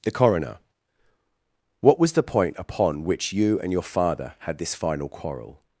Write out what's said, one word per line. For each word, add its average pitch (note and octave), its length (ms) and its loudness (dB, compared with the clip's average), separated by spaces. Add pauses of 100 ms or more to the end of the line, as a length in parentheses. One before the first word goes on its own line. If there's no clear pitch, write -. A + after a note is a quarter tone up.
"The A2 80 0
Coroner: E2 460 2 (1200)
What C#3 180 8
was E3 140 4
the D#3+ 100 2
point F#2 340 0
upon D#2+ 460 -2
which E2+ 300 -4
you G#2+ 260 2
and F#2 120 -4
your F2+ 120 -2
father D#2 560 -2
had D#2+ 180 -8
this E2 160 -8
final D2 340 -4
quarrel? C2+ 540 -12 (180)